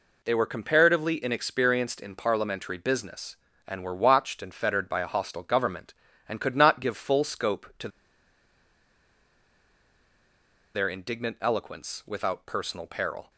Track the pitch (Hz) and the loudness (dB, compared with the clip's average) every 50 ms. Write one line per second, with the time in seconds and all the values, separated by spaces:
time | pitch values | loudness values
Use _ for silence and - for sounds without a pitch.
0 | _ _ _ _ _ - 117 113 113 - - 117 101 - 156 156 165 170 170 156 | _ _ _ _ _ 0 2 2 2 0 -2 -8 -2 2 6 6 8 8 6 4
1 | 156 165 165 - 120 123 120 117 - - - 131 127 123 123 123 123 113 - - | 2 -2 -2 -2 -2 -4 -4 -4 -4 -4 0 2 4 4 4 2 0 -2 -6 -10
2 | - 104 95 - - 117 113 107 107 104 98 92 - - 92 87 _ 127 135 117 | -10 -12 -12 -2 0 2 2 2 2 -2 -2 -6 -6 -8 -10 -4 _ 0 0 0
3 | 101 87 - - - - - _ _ _ _ _ _ - 98 92 92 92 90 92 | -2 -10 -14 -12 -14 -14 -16 _ _ _ _ _ _ -10 -8 -6 -6 -6 -2 4
4 | 104 127 135 131 - - - - 98 92 - - - 107 101 101 92 - - 90 | 6 6 6 6 4 -2 -10 -10 -10 -12 -8 -2 -2 0 0 0 -2 -2 -2 -2
5 | 90 90 - 101 95 - - 87 90 - 117 127 127 104 90 85 - - - _ | -2 -2 -2 -4 -4 -4 -10 -12 -2 0 2 2 2 0 -4 -6 -12 -16 -20 _
6 | _ _ _ _ _ - 107 107 - 135 120 139 151 156 - 135 127 127 107 - | _ _ _ _ _ -10 -8 -4 -4 -2 4 6 6 6 6 2 -2 -4 -4 -4
7 | - - 139 139 151 - - - - 107 101 - - - - _ - 104 _ _ | 0 2 2 2 2 0 -2 -2 0 0 0 -2 -6 -20 -14 _ -12 -12 _ _
8 | _ _ _ _ _ _ _ _ _ _ _ _ _ _ _ _ _ _ _ _ | _ _ _ _ _ _ _ _ _ _ _ _ _ _ _ _ _ _ _ _
9 | _ _ _ _ _ _ _ _ _ _ _ _ _ _ _ _ _ _ _ _ | _ _ _ _ _ _ _ _ _ _ _ _ _ _ _ _ _ _ _ _
10 | _ _ _ _ _ _ _ _ _ _ _ _ _ _ _ 104 98 92 90 95 | _ _ _ _ _ _ _ _ _ _ _ _ _ _ _ -2 -2 -2 -2 -6
11 | 92 - 117 117 120 117 110 _ 95 120 117 104 - - 80 80 - - - - | -6 -6 -6 -4 -4 -6 -6 _ -2 0 0 0 -2 -6 -16 -12 -12 -12 -12 -12
12 | - - 104 98 - 95 92 - _ - - 104 95 - - 90 85 - - - | -10 -10 -6 -2 -2 -2 -2 -4 _ -6 -6 -4 -4 -4 -8 -10 -12 -10 -6 -4
13 | 95 82 71 - - _ _ | -4 -4 -4 -8 -14 _ _